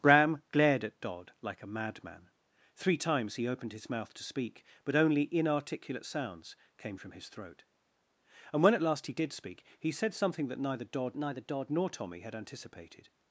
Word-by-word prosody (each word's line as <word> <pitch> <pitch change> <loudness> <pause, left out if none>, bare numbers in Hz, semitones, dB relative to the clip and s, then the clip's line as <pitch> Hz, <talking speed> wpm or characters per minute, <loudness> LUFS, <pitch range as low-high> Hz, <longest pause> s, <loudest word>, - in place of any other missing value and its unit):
Bram 150 +1 +9
glared 145 -5 +6
at 110 0 -6
Dodd 90 0 -8
like - - -7
a - - -13
madman. 110 +1 -8 0.5
Three 185 -3 +3
times 145 -9 0
he 120 -1 -1
opened 125 -2 -4
his 110 0 -13
mouth 115 -3 -5
to - - -10
speak, 125 -5 -6 0.2
but 140 - -2
only 150 -1 +6
inarticulate 150 -4 -1
sounds 85 -3 -6 0.2
came - - -8
from - - -15
his - - -14
throat. - - -15 0.9
And 150 +2 +2
when 200 +3 +11
at 235 - +2
last 155 -4 +1
he - - -6
did 160 -1 -1
speak, 90 - -11 0.2
he 160 - -1
said 215 +8 -1
something 170 -7 0
that 130 - -7
neither 135 -3 -2
Dodd 125 -2 -4
neither 145 -3 -4
Dodd 135 0 -5
nor 175 +5 +1
Tommy 90 - -9
had 115 +2 -11
anticipated. 110 -4 -13
140 Hz, 190 wpm, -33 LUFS, 115-155 Hz, 0.9 s, when